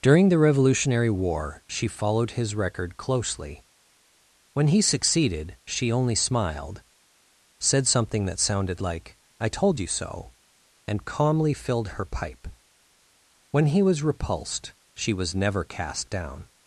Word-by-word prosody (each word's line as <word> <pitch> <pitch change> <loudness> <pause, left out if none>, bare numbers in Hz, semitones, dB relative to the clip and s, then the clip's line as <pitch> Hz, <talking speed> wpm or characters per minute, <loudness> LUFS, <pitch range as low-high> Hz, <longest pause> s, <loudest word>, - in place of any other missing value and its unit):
During 165 +9 +8
the 175 -3 +5
Revolutionary 130 -5 +4
War 80 -5 -3
she - - -3
followed 110 +2 -1
his 115 -4 -3
record 90 -3 -5
closely: 130 -4 -4 0.9
when 145 +1 +3
he 195 +8 +5
succeeded 95 - +2
she 120 -3 -1
only 120 -1 +1
smiled, 90 - -1 0.8
said 135 -1 +4
something 110 -4 +2
that 95 +1 -6
sounded 95 -3 0
like 85 -2 -7 0.2
"I 110 -1 -1
told 195 - +1
you 90 - -4
so," - - -5 0.6
and 105 -1 -4
calmly 150 -1 +1
filled 115 -4 -3
her - - -7
pipe; - - -10 1.0
when 150 +2 +3
he 185 +8 +4
was 185 -6 +3
repulsed 150 -2 -4 0.2
she 115 - -2
was 95 -4 -3
never 95 -1 -1
cast - - -6
down. - - -9
115 Hz, 135 wpm, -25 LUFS, 95-145 Hz, 1.0 s, During